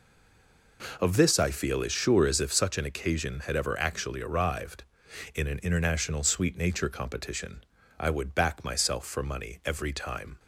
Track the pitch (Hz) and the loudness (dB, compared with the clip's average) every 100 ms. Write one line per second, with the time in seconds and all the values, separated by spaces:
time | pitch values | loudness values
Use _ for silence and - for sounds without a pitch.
0 | _ - _ - _ - _ - - - | _ -20 _ -20 _ -20 _ -14 -14 0
1 | 92 98 165 - 71 69 71 65 58 - | 2 6 6 6 2 0 -2 0 -2 0
2 | - 110 71 69 71 - 95 - 71 - | 6 6 6 4 2 2 2 0 -4 -2
3 | 87 80 71 65 - 76 69 50 80 - | 0 0 -2 -6 -2 0 0 0 -2 -2
4 | - 62 60 82 90 62 50 - - _ | -6 -6 -2 2 2 0 -8 -14 -20 _
5 | - - - - 71 71 87 85 82 80 | -18 -14 -8 -4 -2 -2 2 2 2 0
6 | - 76 76 - 90 - 85 87 71 - | 0 0 2 2 0 2 0 0 -2 -2
7 | 67 - - - - - - _ - - | -6 -6 -8 -8 -8 -12 -20 _ -20 -2
8 | 80 76 67 80 82 - 67 64 - 62 | 0 0 0 2 2 0 -4 0 0 -2
9 | - - 69 67 53 - - 71 76 67 | -4 -4 -4 -6 -8 -8 -6 -2 -4 -4
10 | - 58 50 - | -6 -8 -10 -16